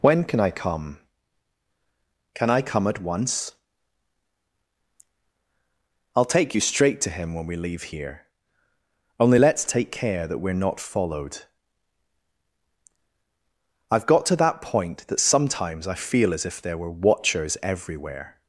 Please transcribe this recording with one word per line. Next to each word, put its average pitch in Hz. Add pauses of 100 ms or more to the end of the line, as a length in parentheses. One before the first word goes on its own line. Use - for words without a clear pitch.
When 160
can 135
I 98
come? 78 (1300)
Can 117
I 127
come 101
at 104
once?"" 90 (2750)
I'll 123
take 165
you 107
straight -
to -
him 85
when 82
we 85
leave 85
here; 73 (920)
only 123
let's 143
take -
care 92
that 80
we're 92
not 95
followed. 78 (2500)
I've 113
got -
to 180
that 160
point 87
that -
sometimes 90
I 92
feel 107
as 80
if -
there 85
were 85
watchers 85
everywhere." 76